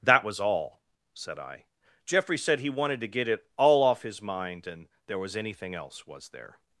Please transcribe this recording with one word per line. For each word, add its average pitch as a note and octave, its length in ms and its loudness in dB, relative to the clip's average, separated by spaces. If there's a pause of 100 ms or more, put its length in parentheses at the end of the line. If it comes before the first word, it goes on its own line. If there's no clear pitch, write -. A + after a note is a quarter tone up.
That B2+ 220 6
was G#2 160 -4
all," F#2 420 -2 (320)
said - 240 -10
I." C2+ 280 -14 (400)
Jeffrey F3+ 320 0
said D3 220 2
he C#3 100 -2
wanted C#3 320 -2
to A#2 60 -4
get A#2 200 -2
it A2 180 0 (120)
all C#3+ 260 8
off B2 180 4
his G#2+ 200 -8
mind F#2 460 -6
and E2 200 -12 (200)
there G2+ 120 -4
was F#2+ 160 -6
anything G#2 400 -6
else, D2 320 -12
was C#2+ 220 -16
there. A#1 320 -18 (180)